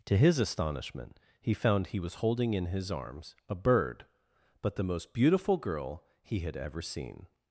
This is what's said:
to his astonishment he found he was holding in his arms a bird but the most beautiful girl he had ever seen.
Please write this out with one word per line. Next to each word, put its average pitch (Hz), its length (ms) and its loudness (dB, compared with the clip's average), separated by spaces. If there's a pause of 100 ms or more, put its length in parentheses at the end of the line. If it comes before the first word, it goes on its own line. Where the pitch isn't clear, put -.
to 101 120 4
his 151 220 6
astonishment 71 800 -4 (220)
he 113 120 0
found 101 340 2
he 101 120 -4
was 85 160 -6
holding 117 380 0
in 92 140 0
his 95 240 -4
arms 69 440 -8 (140)
a 104 60 -4
bird 92 500 2 (560)
but 107 140 -2
the 101 80 -2
most 90 300 -4
beautiful 180 440 2
girl 76 460 -6 (200)
he 98 180 -4
had 80 160 -6
ever 73 240 -8
seen. 58 460 -10 (240)